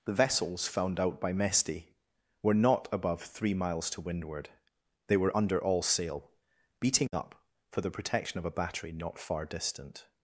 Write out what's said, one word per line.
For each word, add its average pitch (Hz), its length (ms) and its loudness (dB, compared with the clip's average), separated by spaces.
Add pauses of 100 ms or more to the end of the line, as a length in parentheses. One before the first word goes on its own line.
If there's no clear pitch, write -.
The 107 80 -2
vessels 95 540 2
found 92 320 0
out 92 220 0
by 92 100 0
Mesty 92 640 0 (460)
were 107 120 6
not 113 380 4
above 90 300 0
three - 320 -2
miles 87 380 0
to - 100 -8
windward; 78 480 -6 (580)
they 101 100 6
were 95 200 4
under 98 280 2
all 90 200 2
sail, 78 500 -2 (500)
beating 127 320 2
up - 280 -6 (300)
for - 100 -2
the 90 100 -2
protection - 480 -4
of 85 60 -6
a 85 60 0
battery 85 400 -4
not 82 280 -8
far 78 260 -4
distant. - 600 -10 (160)